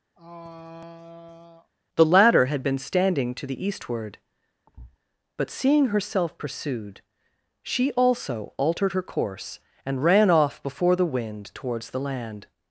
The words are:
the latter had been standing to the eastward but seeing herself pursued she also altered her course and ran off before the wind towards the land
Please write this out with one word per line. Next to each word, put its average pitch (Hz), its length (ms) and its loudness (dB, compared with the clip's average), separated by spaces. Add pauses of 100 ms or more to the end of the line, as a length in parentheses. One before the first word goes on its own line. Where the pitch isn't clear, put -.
(2000)
the 160 100 8
latter 180 400 6
had 135 180 -4
been 135 140 0
standing 156 560 0
to - 120 -8
the 135 200 -6
eastward 113 520 -6 (1200)
but 139 140 -4
seeing 285 380 4
herself 196 520 -2
pursued 120 640 -6 (640)
she 262 300 -2
also 240 640 0
altered 170 360 0
her 185 80 -2
course - 580 -6 (280)
and 135 160 -2
ran 196 260 6
off 156 320 4
before 180 340 0
the 175 120 0
wind 110 480 -6
towards 117 340 -6
the 131 100 -6
land 123 460 -6 (260)